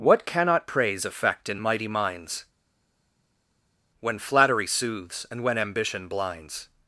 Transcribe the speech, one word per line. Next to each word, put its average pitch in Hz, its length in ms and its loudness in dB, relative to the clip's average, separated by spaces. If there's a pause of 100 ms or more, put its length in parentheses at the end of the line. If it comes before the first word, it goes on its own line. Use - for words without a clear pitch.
What 139 240 6
cannot 170 400 2
praise 101 400 0
effect - 420 -2
in 101 140 -6
mighty 110 300 0
minds, 92 560 -4 (1600)
When 113 180 -2
flattery 131 480 4
soothes, 107 640 -6
and 120 100 -10
when 120 160 0
ambition 101 520 -4
blinds? 90 600 -6 (180)